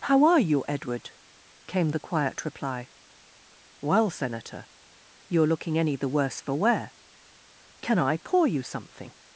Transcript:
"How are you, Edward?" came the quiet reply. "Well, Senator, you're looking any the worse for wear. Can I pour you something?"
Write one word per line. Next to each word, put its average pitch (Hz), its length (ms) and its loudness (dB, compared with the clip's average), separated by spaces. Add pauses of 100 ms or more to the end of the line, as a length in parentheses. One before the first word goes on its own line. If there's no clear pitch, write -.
"How 277 220 4
are 330 160 6
you, 156 280 2
Edward?" 127 440 -4 (560)
came 175 220 0
the 151 100 -2
quiet - 440 -2
reply. 131 480 -8 (880)
"Well, 190 300 2
Senator, 117 580 -8 (600)
you're 160 200 4
looking 160 300 0
any 160 180 2
the 131 140 -4
worse 139 320 -2
for 139 140 -4
wear. 170 380 0 (880)
Can 226 180 0
I 147 180 2
pour 349 300 2
you 151 160 0
something?" - 500 -12 (220)